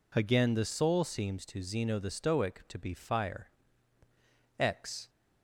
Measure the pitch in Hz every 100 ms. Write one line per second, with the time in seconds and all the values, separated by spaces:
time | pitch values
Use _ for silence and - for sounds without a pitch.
0 | _ 117 101 123 123 113 104 - 156 175
1 | 165 - 101 95 - 101 90 110 113 107
2 | 95 - 156 156 95 - - - 92 87
3 | - 113 98 - - _ _ _ _ _
4 | _ _ _ _ _ - 127 95 - -
5 | - _ _ _